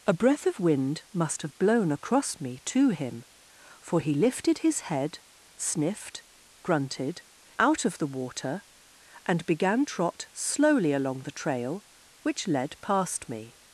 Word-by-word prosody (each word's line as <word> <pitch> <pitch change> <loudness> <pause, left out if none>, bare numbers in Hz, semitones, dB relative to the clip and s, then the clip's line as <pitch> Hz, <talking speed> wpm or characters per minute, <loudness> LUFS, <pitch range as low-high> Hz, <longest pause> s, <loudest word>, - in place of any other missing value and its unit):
A 205 - +6
breath 270 - +3
of 365 - 0
wind 150 -4 +1
must 165 -5 -1
have 155 -4 -9
blown 205 -3 +4
across 240 - 0
me 130 -3 -8
to 270 +1 +5
him, 125 - -5 0.5
for 170 - 0
he 155 -1 0
lifted 260 - +3
his 320 -2 +2
head, 145 -2 -3 0.4
sniffed, 160 +7 -2 0.4
grunted, 145 -2 -1 0.4
out 300 -3 +5
of 205 -6 -1
the 160 - -1
water, 130 +5 -6 0.6
and 170 -3 0
began 190 - +3
trot 290 - -2
slowly 290 - +4
along 135 -1 -2
the 145 +1 -10
trail 150 +6 -4 0.4
which 305 -6 -2
led 145 -2 -1
past 190 -3 0
me. 115 -2 -11
165 Hz, 145 wpm, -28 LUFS, 140-220 Hz, 0.6 s, A